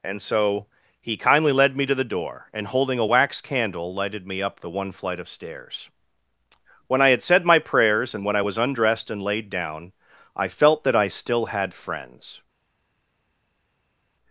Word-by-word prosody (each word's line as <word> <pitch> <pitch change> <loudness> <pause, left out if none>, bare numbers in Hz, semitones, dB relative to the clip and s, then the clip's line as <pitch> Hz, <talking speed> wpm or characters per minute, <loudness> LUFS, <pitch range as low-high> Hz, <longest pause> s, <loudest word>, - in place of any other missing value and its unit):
And 95 +1 -7
so 105 -1 -1 0.3
he 115 -2 -5
kindly 150 0 +4
led 135 0 +4
me 140 0 0
to 140 +1 +1
the 130 - -1
door, 120 - -8
and 105 -1 -6
holding 130 +2 -1
a 115 - +2
wax 125 +5 +3
candle, 110 - -4
lighted 100 0 -6
me 95 0 -5
up 100 - -5
the - - -11
one 95 +2 -6
flight 90 -1 -7
of 90 - -12
stairs. - - -12 1.0
When 130 - +1
I 135 0 +7
had 125 - +4
said 175 0 +4
my 170 -1 +8
prayers, 115 -5 +2
and 100 - -7
when 105 0 -1
I 100 - +2
was 100 +1 -3
undressed 115 -2 0
and 105 -2 -6
laid 105 +1 -3
down, 85 0 -7 0.4
I - - -2
felt 150 +1 +3
that - - +2
I 105 - +3
still 120 +3 -3
had 100 -2 -4
friends. 60 0 -11
110 Hz, 180 wpm, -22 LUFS, 100-130 Hz, 1.0 s, my